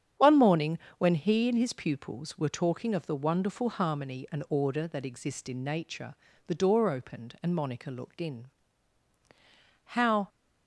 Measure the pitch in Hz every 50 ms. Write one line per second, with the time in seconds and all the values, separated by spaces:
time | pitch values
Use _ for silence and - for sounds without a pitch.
0 | _ _ _ _ 262 294 302 285 254 208 175 156 151 156 165 - - - - _
1 | 180 175 175 151 - 208 214 226 233 247 240 233 240 247 - - - 165 143 131
2 | - - - 113 151 - - - 156 143 - - 180 170 165 - - 233 208 170
3 | - - 156 139 143 156 165 185 190 208 - - 247 233 - - 190 160 151 143
4 | 139 135 131 127 135 - - 143 151 _ 156 143 139 139 131 147 160 170 - 139
5 | 127 135 123 - - 147 131 - - - 123 127 131 143 151 165 160 _ - -
6 | 120 120 143 _ _ _ _ _ _ - 175 151 196 190 208 233 226 190 139 127
7 | - - - - 113 117 - - - 170 175 170 147 131 120 - - 147 131 120
8 | 123 - _ - 170 160 135 113 120 135 _ _ _ _ _ _ _ _ _ _
9 | _ _ _ _ _ _ - _ _ _ _ _ _ _ _ _ _ _ - 240
10 | 240 233 220 208 196 - _ _ _ _ _ _ _